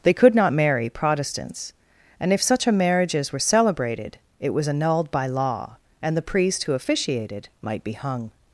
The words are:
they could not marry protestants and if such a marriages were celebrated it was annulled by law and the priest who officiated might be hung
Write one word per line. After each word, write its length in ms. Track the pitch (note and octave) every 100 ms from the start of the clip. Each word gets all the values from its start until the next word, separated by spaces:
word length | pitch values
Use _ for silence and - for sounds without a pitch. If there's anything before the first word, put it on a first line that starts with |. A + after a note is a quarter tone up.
they 100 | F3+
could 220 | F3 B3
not 180 | A3+ F#3+
marry 360 | D3 D3+ B2+ A#2
protestants 840 | - D3+ D3+ C#3 - B1+ - - _ _ _ _ _
and 140 | F3+
if 80 | G3
such 260 | - B3+ A#3+
a 40 |
marriages 600 | G3+ F3+ F3+ F3+ D#3 C#3
were 80 | C#3
celebrated 760 | - G#3+ A3+ E3 A#2+ A2 G#2+ - _ _
it 100 | C#3
was 180 | A#2 D3+
annulled 440 | D3 D#3+ E3 D#3
by 160 | C#3+ C3
law 500 | C3 C3+ A2 - - _ _
and 160 | D#3+ D#3+
the 40 |
priest 420 | - G3+ F#3 -
who 100 | -
officiated 760 | C3 - D4+ - B2 G#2+ G#2 - _
might 220 | G#2+ G#2+
be 80 | G#2
hung 400 | A2+ C#3 B2 A2+ _ _